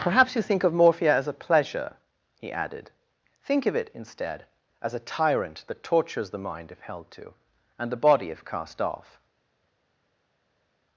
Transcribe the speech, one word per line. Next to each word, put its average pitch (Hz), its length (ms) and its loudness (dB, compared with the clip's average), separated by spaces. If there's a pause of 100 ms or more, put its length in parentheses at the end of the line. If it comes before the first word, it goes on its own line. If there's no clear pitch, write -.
"Perhaps 240 340 2
you 233 60 2
think 196 220 0
of 165 100 4
morphia 170 420 6
as 135 120 0
a 143 60 -4
pleasure?" - 640 0 (360)
he - 180 -12
added. 78 380 -8 (460)
"Think 269 320 -2
of 170 80 0
it, 110 180 -2
instead, 92 520 -10 (360)
as 117 140 -6
a 117 100 -8
tyrant 127 640 -2
that - 160 -10
tortures 156 480 0
the 101 80 -8
mind 85 320 -10
if - 80 -18
held 87 320 -14
to, - 240 -18 (420)
and 120 140 -6
the 123 120 -4
body 127 280 4
if 78 120 -12
cast - 380 -8
off." - 380 -6 (1800)